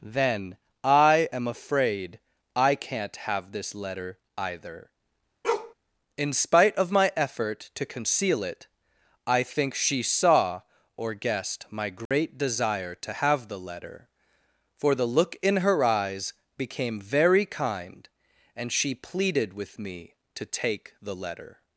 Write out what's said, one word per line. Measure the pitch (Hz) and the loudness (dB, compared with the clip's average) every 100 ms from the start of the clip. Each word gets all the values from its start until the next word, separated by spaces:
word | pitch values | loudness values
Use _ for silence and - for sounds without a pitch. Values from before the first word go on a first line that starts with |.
Then | 110 120 135 107 95 - _ _ | -4 0 0 0 -6 -14 _ _
I | 131 143 151 160 165 | 4 8 8 6 2
am | 127 120 | -2 -4
afraid | 117 - 143 127 101 90 98 _ _ _ | -6 -2 0 2 0 -6 -12 _ _ _
I | 123 135 | 2 4
can't | 143 - 123 104 - - | 2 -4 -6 -6 -8 -4
have | 101 92 | -4 -4
this | 101 95 | -10 -8
letter | 104 98 92 92 92 _ | -8 -8 -8 -10 -12 _
either." | - 95 87 87 82 - _ _ _ _ _ - 453 - _ _ _ _ - | -6 -6 -6 -12 -16 -18 _ _ _ _ _ -2 -2 -4 _ _ _ _ -6
In | 147 | -4
spite | 135 - 170 202 | -2 4 6 6
of | 185 175 | 2 0
my | 196 190 | 2 2
effort | - 139 - 110 107 - | 0 -2 -2 -4 -6 -12
to | - | -10
conceal | 135 127 113 - 196 135 | -8 -6 -4 0 2 0
it, | 92 - - _ _ _ _ _ - | -2 -8 -18 _ _ _ _ _ 0
I | 123 | 0
think | 127 - 135 | 2 -2 -2
she | - - 139 | -2 -2 0
saw | 117 - 180 147 95 90 _ _ _ - | -2 2 6 6 4 -4 _ _ _ -8
or | 113 | -6
guessed | 107 123 104 92 - - | -2 -2 -2 -4 -12 -10
my | 107 104 | -6 -6
great | 92 110 139 160 131 | -6 -2 0 0 -2
desire | 139 113 113 101 90 | -4 0 0 -2 -6
to | 90 - | -8 -10
have | 101 143 147 110 | -2 0 0 -2
the | 98 | -10
letter, | 92 87 87 - _ _ _ _ _ _ _ _ | -10 -10 -12 -16 _ _ _ _ _ _ _ _
for | 143 131 | 0 2
the | 120 | 4
look | 131 180 - | 4 2 0
in | 190 196 | 0 2
her | 190 175 | 2 4
eyes | 123 107 98 98 98 - _ - | 4 2 0 -6 -10 -12 _ -8
became | 127 - 123 107 | -8 -4 -4 -4
very | 98 139 170 190 202 | 0 4 6 6 2
kind | - 131 98 90 - - _ _ _ _ - | -2 -2 -2 -10 -16 -20 _ _ _ _ -10
and | 120 | -4
she | - 143 123 | -2 -2 -4
pleaded | - 180 196 143 107 | -6 -2 0 0 -2
with | 98 101 - | -4 -10 -8
me | 98 90 82 _ _ | -10 -10 -14 _ _
to | - 110 | -14 -10
take | - 120 104 - _ | -4 -4 -4 -10 _
the | 104 92 | -10 -8
letter. | 90 85 - - _ | -8 -10 -14 -20 _